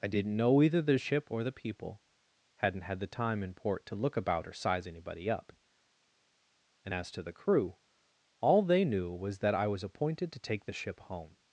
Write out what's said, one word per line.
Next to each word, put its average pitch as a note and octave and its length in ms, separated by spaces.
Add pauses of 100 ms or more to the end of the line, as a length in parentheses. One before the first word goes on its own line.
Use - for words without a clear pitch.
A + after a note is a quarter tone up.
I G#2 40
didn't G#2 300
know B2 240
either D#3+ 200
the D3 160
ship C#3+ 320
or A2+ 140
the B2+ 80
people. G#2+ 500 (540)
Hadn't F#2+ 260
had F#2 180
the G2 80
time A2+ 360
in F#2 100
port G2 340
to - 80
look A#2+ 220
about E2+ 300
or E2 60
size F#2 340
anybody E2 420
up. - 240 (1300)
And F#2+ 100
as F2+ 200
to F#2 100
the E2+ 100
crew, A#2+ 440 (640)
all F3 220
they F3+ 220
knew F#2 300
was G2 240
that G#2 160
I G2+ 140
was G2 160
appointed D#3+ 480
to - 80
take G#2+ 260
the G2+ 60
ship - 280
home. E2+ 360 (160)